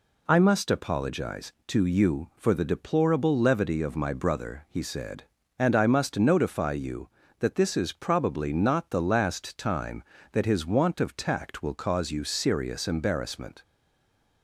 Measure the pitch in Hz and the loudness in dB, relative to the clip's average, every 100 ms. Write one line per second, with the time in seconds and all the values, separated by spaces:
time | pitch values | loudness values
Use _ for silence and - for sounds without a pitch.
0 | _ _ - 165 190 202 - - - 73 | _ _ 2 6 6 4 0 -2 0 -2
1 | 67 - 60 50 - _ - 110 90 90 | -2 -6 -8 -8 -12 _ -2 0 2 4
2 | 98 71 85 _ 117 85 78 87 - 156 | 4 2 -6 _ 0 2 0 -2 0 0
3 | 160 160 160 139 120 117 87 78 78 78 | 2 2 2 2 2 2 0 0 -2 -2
4 | 71 67 87 71 58 65 - - 69 71 | -4 0 0 0 -6 -12 -8 -8 -6 -8
5 | 55 50 _ _ _ - 127 113 110 135 | -8 -12 _ _ _ 0 2 4 4 4
6 | 135 104 120 180 110 - 78 71 65 62 | 0 2 4 4 2 0 -2 -4 -6 -10
7 | 67 _ _ _ 113 - 190 - 87 - | -12 _ _ _ -2 2 0 0 -2 -4
8 | - 170 117 76 73 78 107 160 - 92 | -2 0 0 -2 -2 2 2 0 -2 -2
9 | 87 113 95 - - - 120 82 58 58 | 2 2 0 -4 -12 -8 -4 -4 -4 -10
10 | - - - - 101 98 78 110 175 - | -16 -20 -4 -2 2 0 2 2 2 0
11 | 98 - - 143 - - 76 - - 90 | -4 -4 -4 -4 -6 -8 -6 -4 -2 -2
12 | 78 76 71 - 143 80 64 62 - 82 | -2 -6 -4 -2 0 0 -4 -6 -4 -2
13 | 101 80 60 - 60 - _ _ _ _ | -2 -2 -6 -10 -14 -16 _ _ _ _
14 | _ _ _ _ | _ _ _ _